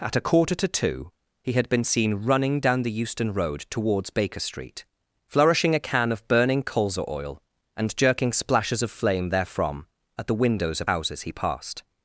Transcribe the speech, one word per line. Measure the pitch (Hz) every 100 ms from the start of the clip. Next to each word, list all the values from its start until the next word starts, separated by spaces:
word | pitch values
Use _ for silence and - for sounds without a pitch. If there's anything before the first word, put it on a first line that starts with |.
At | 117
a | 123
quarter | - 165 165
to | 175 190
two | - 92 65 65 _ _ _
he | -
had | 123 120
been | 120
seen | 117 - 110 101
running | 110 135 135 143
down | 131 127
the | 120
Euston | 107 117 - 113
Road | 98 82 73 -
towards | - 110 98 95
Baker | - 101 -
Street, | - - 64 - - _ _ _ _
flourishing | 143 151 165 165
a | 156
can | - 127 117
of | 113 _
burning | 117 123 135
colza | 135 - 101 92 -
oil | 71 71 67 _ _ _ -
and | 110
jerking | - 131 127 123
splashes | - - 120 104 117
of | 113
flame | - 110 92 90
therefrom | 92 92 - 80 71 - _ _ -
at | -
the |
windows | 110 123 107 85 80
of |
houses | - 87 76 76
he | -
passed. | - 90 67 - - _ _